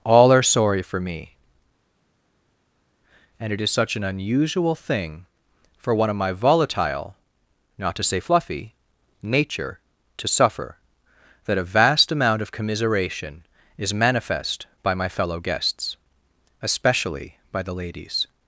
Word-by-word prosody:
All 120 +3 +9
are 130 0 +7
sorry 105 -6 +4
for 95 +1 -6
me, 85 -4 -9 2.0
and 110 -2 -6
it 105 - -4
is 105 -1 +1
such 115 +1 +1
an 105 - -5
unusual 140 - 0
thing 90 - -5 0.5
for 120 - -1
one 110 0 +2
of 105 - -3
my 95 -1 -1
volatile, 145 - +1 0.6
not - - -4
to - - -3
say 95 - +2
fluffy, 165 - -1 0.5
nature 135 +8 -2 0.4
to - - -3
suffer - - +2 0.7
that 105 -2 0
a 95 - -2
vast 110 - +5
amount 115 -8 +2
of 105 - -9
commiseration 105 -7 -3 0.4
is 100 0 -2
manifest 115 +2 0 0.2
by 95 - +1
my 95 0 -3
fellow 85 -2 -4
guests, - - -2 0.7
especially - - 0 0.2
by 95 - -3
the 90 -1 -8
ladies. 90 -1 -4
105 Hz, 130 wpm, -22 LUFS, 95-120 Hz, 2.0 s, All